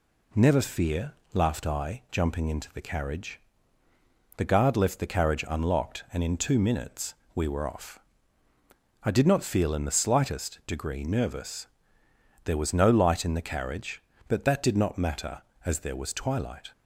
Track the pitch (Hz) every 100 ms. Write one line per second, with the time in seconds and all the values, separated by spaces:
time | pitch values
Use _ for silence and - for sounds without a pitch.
0 | _ _ _ 107 127 139 - - 82 78
1 | 139 - _ 92 80 76 80 73 73 113
2 | _ - 85 85 80 78 - - - 80
3 | 71 80 - - _ _ _ _ _ _
4 | _ _ _ - 90 98 131 117 95 -
5 | 85 95 80 76 - 80 82 85 - -
6 | - 90 82 87 - 131 101 107 60 -
7 | - - _ - 78 71 73 - - -
8 | _ _ _ _ _ _ _ _ _ _
9 | 113 98 151 190 - 98 78 76 71 -
10 | - 127 135 67 - - - 82 80 69
11 | 71 110 104 67 - - - _ _ _
12 | _ _ _ _ - 78 76 90 101 117
13 | 87 85 90 80 - 76 65 82 - -
14 | _ _ _ 104 - 139 127 104 104 -
15 | 85 76 67 - _ _ - 80 71 65
16 | 67 - 131 135 64 60 - _